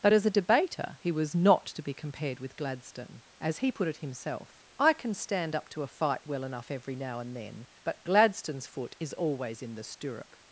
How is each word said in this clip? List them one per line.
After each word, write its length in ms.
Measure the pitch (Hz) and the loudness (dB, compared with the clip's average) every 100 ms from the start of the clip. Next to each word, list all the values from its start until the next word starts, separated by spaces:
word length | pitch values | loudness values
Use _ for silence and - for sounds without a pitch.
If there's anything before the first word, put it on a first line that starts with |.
But 120 | 208 | 8
as 140 | 214 208 | 6 6
a 40 | |
debater 680 | 196 175 247 381 - - - | 2 6 4 4 -2 -6 -4
he 120 | 175 | -2
was 240 | 156 151 170 | 0 0 4
not 300 | 185 185 - | 8 6 4
to 160 | - | -8
be 120 | 143 | -8
compared 460 | 135 151 - 147 123 | -8 -8 -6 -6 -4
with 160 | 131 - | -8 -6
Gladstone. 680 | 143 127 - - 117 120 - - | -6 -6 -10 -14 -14 -16 -20 -4
As 180 | 160 156 | -4 0
he 120 | 262 | -2
put 180 | - 170 | 0 -2
it 100 | 151 | -2
himself:" 680 | 143 127 156 123 - - - - | -8 -6 -6 -6 -8 -20 -20 2
I 140 | 294 | 4
can 200 | 311 233 | 4 -2
stand 400 | 196 - 190 160 | -6 -2 -2 0
up 140 | 156 - | -4 -4
to 120 | 160 | -8
a 60 | 139 | -8
fight 340 | - 151 131 | 0 0 0
well 200 | 147 139 | -4 -6
enough 260 | 131 127 - | -4 -8 -8
every 260 | 139 - 131 | -8 -6 -6
now 240 | 131 120 | -4 -6
and 160 | 120 123 | -6 -8
then, 300 | 107 110 120 - | -10 -12 -16 -8
but 200 | - - | -8 -6
Gladstone's 600 | 165 196 220 190 - 135 - | 2 6 6 4 -8 -8 -8
foot 300 | - 120 - | -8 -8 -6
is 140 | 151 | -8
always 500 | - 165 135 123 113 | -2 -2 0 -4 -6
in 120 | 117 | -10
the 100 | 113 | -10
stirrup." 520 | 107 - 143 113 - - - | -12 -8 -8 -8 -12 -20 -20